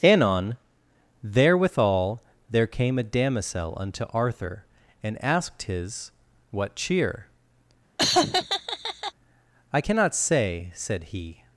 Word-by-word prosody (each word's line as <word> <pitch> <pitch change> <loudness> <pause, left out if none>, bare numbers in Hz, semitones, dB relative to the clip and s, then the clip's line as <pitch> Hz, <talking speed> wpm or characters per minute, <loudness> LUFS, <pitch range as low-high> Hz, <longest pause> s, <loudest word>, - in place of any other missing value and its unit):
Anon, 110 - +6 0.7
therewithal 115 - +3 0.3
there 115 -1 +3
came 125 +3 -1
a 125 - 0
damosel 110 -9 -2
unto 95 -1 -6
Arthur, 115 -5 -3 0.4
and 110 +2 -6
asked 170 +6 0
his, 95 +3 -7 0.4
What 100 0 -5
cheer? 180 0 -1 2.5
I - - +3
cannot 210 -3 +2
say, 90 - +1
said 90 -4 -5
he. 85 -2 -12
110 Hz, 95 wpm, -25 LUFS, 95-130 Hz, 2.5 s, Anon